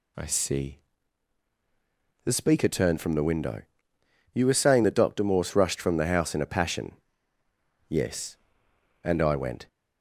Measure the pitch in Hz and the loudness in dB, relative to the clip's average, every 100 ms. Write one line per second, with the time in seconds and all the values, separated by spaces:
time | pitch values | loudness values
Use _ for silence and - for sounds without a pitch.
0 | _ - 78 - - 69 69 69 _ _ | _ -14 -6 -4 -2 -4 -4 -12 _ _
1 | _ _ _ _ _ _ _ _ _ _ | _ _ _ _ _ _ _ _ _ _
2 | _ _ - 123 - 156 104 - 92 80 | _ _ -4 -2 0 2 2 2 0 0
3 | 87 78 76 82 67 52 - _ _ _ | -2 0 0 -2 -4 -10 -14 _ _ _
4 | _ _ _ 117 127 135 147 127 107 120 | _ _ _ 0 0 2 4 6 4 4
5 | 104 - 101 95 87 101 87 - 95 82 | 0 0 0 0 2 2 2 0 -2 -2
6 | 78 90 82 80 73 92 82 - 50 - | 0 0 0 -4 -4 -2 -2 -4 -10 -16
7 | _ _ _ _ _ _ _ _ _ 80 | _ _ _ _ _ _ _ _ _ -2
8 | 58 - - - _ _ _ _ _ _ | -2 -6 -12 -16 _ _ _ _ _ _
9 | 87 82 78 71 65 60 - _ _ _ | -2 0 2 0 -4 -10 -18 _ _ _